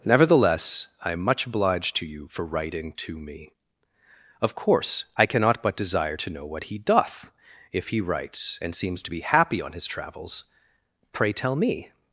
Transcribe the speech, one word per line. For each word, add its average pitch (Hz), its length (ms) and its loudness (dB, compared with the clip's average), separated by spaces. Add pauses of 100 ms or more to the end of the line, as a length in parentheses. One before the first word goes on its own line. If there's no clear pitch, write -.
Nevertheless, 127 840 4 (160)
I 90 80 -2
am 85 80 -4
much 107 260 0
obliged 98 520 0
to - 80 -4
you 76 260 -12
for - 120 -6
writing 80 500 -6
to - 260 -10
me. 76 300 -14 (920)
Of 113 140 0
course - 500 2 (120)
I 110 100 6
cannot 113 340 4
but 107 140 0
desire 82 420 -2
to - 140 -6
know 73 140 -10
what 78 200 -8
he 104 140 -10
doth. - 520 2 (420)
If - 160 -4
he 113 120 0
writes 78 600 -4
and 85 160 -4
seems 90 280 -2
to - 60 -10
be 85 120 -6
happy 147 420 4
on 76 100 -10
his 80 140 -8
travels, - 580 -10 (680)
pray 104 200 2
tell 131 220 -2
me. 165 380 -2 (200)